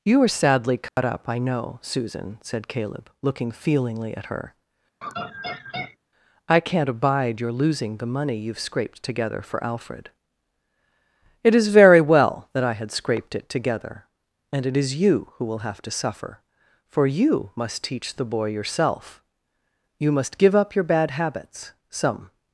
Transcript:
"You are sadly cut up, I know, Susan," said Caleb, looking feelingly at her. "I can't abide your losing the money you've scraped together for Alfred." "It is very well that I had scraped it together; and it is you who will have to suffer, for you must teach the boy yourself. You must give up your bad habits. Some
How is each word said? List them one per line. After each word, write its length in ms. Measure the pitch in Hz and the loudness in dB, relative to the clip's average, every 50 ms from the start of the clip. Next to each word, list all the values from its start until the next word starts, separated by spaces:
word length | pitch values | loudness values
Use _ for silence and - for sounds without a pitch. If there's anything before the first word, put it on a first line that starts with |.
| _ | _
"You 160 | 202 233 277 262 | 4 4 6 4
are 180 | 220 - - | 4 2 2
sadly 360 | - 143 135 131 113 131 127 | 2 4 4 2 2 0 -2
cut 280 | 117 - - _ 131 131 | -2 -4 -6 _ -2 -2
up, 240 | 120 110 - _ - | -2 -4 -6 _ -6
I 80 | 117 | -4
know, 400 | 120 123 131 127 120 113 - - 123 - | -2 -2 -2 -2 -4 -6 -8 -12 -14 -12
Susan," 560 | - - 139 117 104 - 90 - 87 110 - | -6 -6 -6 -6 -6 -8 -10 -10 -10 -12 -14
said 260 | _ - - 110 104 | _ -8 -8 -8 -8
Caleb, 440 | - - 123 107 104 - - - - _ _ | -6 -6 -6 -6 -6 -8 -12 -16 -18 _ _
looking 300 | - 139 131 - 131 117 | -4 -4 -2 -2 -6 -6
feelingly 680 | 110 - - 165 151 139 127 120 110 113 113 110 - | -6 -4 -2 0 2 2 0 -2 -4 -6 -6 -8 -8
at 100 | - - | -10 -8
her. 280 | - - - - - _ _ _ _ _ _ _ _ _ _ - - - 698 698 719 740 762 719 719 719 719 762 784 784 740 719 - _ _ _ _ _ _ _ _ _ _ _ | -8 -8 -8 -8 -12 _ _ _ _ _ _ _ _ _ _ -14 -12 -10 -10 -10 -10 -12 -12 -10 -10 -12 -12 -14 -12 -10 -10 -10 -10 _ _ _ _ _ _ _ _ _ _ _
"I 140 | - 165 170 | 2 2 2
can't 280 | 165 - 170 170 147 135 | 2 0 -2 -2 -2 -2
abide 520 | 123 113 135 139 135 139 131 120 113 107 | -2 -2 -2 0 0 0 -2 -2 -4 -4
your 120 | 120 117 117 | -6 -6 -2
losing 440 | 127 143 160 151 - 123 107 110 | 0 0 0 0 -2 -6 -8 -8
the 160 | 104 120 117 123 | -8 -6 -6 -4
money 240 | 139 147 143 120 | -4 -4 -4 -6
you've 220 | 107 107 113 107 - | -6 -6 -8 -8 -8
scraped 420 | - - - 139 110 - _ - | -12 -6 -6 -6 -6 -6 _ -12
together 400 | - - 117 117 113 107 104 95 | -12 -8 -4 -4 -4 -4 -6 -8
for 220 | 107 - - - - | -8 -8 -8 -6 -4
Alfred." 480 | 117 120 120 - - - - - - _ _ _ _ _ _ _ _ _ _ _ _ _ _ _ _ _ _ _ _ _ _ _ _ _ _ - | -6 -6 -8 -10 -14 -16 -16 -16 -20 _ _ _ _ _ _ _ _ _ _ _ _ _ _ _ _ _ _ _ _ _ _ _ _ _ _ 2
"It 120 | 233 220 | 4 4
is 240 | 240 214 208 202 214 | 6 2 6 8 10
very 220 | 202 185 175 170 | 12 12 10 10
well 500 | 156 143 160 147 127 - - - - _ _ | 8 8 6 6 6 4 0 -6 -16 _ _
that 100 | 135 127 | -2 0
I 100 | 123 113 | 0 -2
had 180 | 104 110 107 | -4 -8 -8
scraped 440 | - - - - 120 110 - _ - | -8 -6 -2 -2 -2 -2 -4 _ -10
it 140 | 104 - _ | -10 -10 _
together; 560 | - 131 113 131 117 104 - - - - _ _ _ _ _ _ _ _ _ _ - | -6 -4 -2 -2 -4 -4 -6 -12 -16 -16 _ _ _ _ _ _ _ _ _ _ -4
and 140 | 139 123 | -2 -2
it 100 | 135 131 | 0 0
is 200 | 143 139 131 135 | 0 0 0 0
you 360 | 151 190 208 156 101 - - _ | 2 4 4 4 4 0 -6 _
who 80 | _ 127 | _ -6
will 200 | 113 110 107 107 | -6 -4 -6 -6
have 160 | 110 101 - - | -8 -8 -8 -10
to 80 | 107 | -10
suffer, 500 | - - - 113 104 - - - - _ _ _ _ _ _ _ _ _ _ | -8 -4 -4 -4 -4 -6 -14 -14 -14 _ _ _ _ _ _ _ _ _ _
for 220 | _ - 151 143 | _ 0 2 2
you 440 | 135 135 170 247 320 240 135 - 98 _ | 2 2 2 2 2 2 0 -2 -6 _
must 280 | 117 120 110 - - - | -8 -8 -6 -6 -10 -8
teach 340 | - 131 120 - - - | -8 -8 -8 -8 -12 -6
the 80 | - 127 | -6 -6
boy 240 | 113 117 110 107 107 | -4 -2 -2 -2 -2
yourself. 720 | 107 104 101 - - - 160 135 - - - - - _ _ _ _ _ _ _ _ _ _ _ _ _ _ _ _ | -4 -6 -6 -6 -2 0 0 0 0 -4 -10 -20 -20 _ _ _ _ _ _ _ _ _ _ _ _ _ _ _ _
You 140 | _ 147 151 | _ 0 0
must 260 | 147 139 127 - - | 0 0 -2 -4 0
give 180 | - 202 196 190 | 4 4 6 6
up 200 | 208 202 202 - | 4 0 2 -2
your 100 | 202 180 | -4 0
bad 240 | 160 170 160 160 143 | 2 2 2 2 0
habits. 640 | 131 147 170 160 - 87 - _ - - - - _ _ _ _ | -2 -4 -4 -4 -4 -8 -14 _ -18 -18 -18 -18 _ _ _ _
Some 400 | - - - 139 104 - - - _ _ _ _ | -8 -2 -2 -2 -2 -4 -12 -20 _ _ _ _